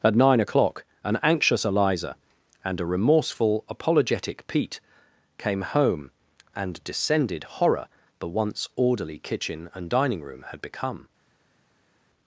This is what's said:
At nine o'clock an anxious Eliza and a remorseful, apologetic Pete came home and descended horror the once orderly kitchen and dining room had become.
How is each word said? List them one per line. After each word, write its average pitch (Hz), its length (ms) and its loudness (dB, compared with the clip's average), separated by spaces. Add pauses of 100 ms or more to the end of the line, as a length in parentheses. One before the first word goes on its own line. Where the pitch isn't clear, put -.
At 110 120 4
nine 131 240 6
o'clock 107 460 0 (180)
an 104 180 0
anxious 156 420 2
Eliza 95 520 2 (500)
and 92 140 -2
a 87 60 -2
remorseful, 110 840 2
apologetic 120 760 0
Pete - 340 -2 (560)
came 98 240 -2
home 92 480 0 (460)
and 95 280 -6
descended 92 600 -2
horror 135 440 0 (300)
the 87 100 -6
once 104 480 -2
orderly 104 440 0
kitchen 85 560 -8
and 87 160 -6
dining 120 320 0
room 67 260 -14
had - 120 -14
become. - 460 -8 (1200)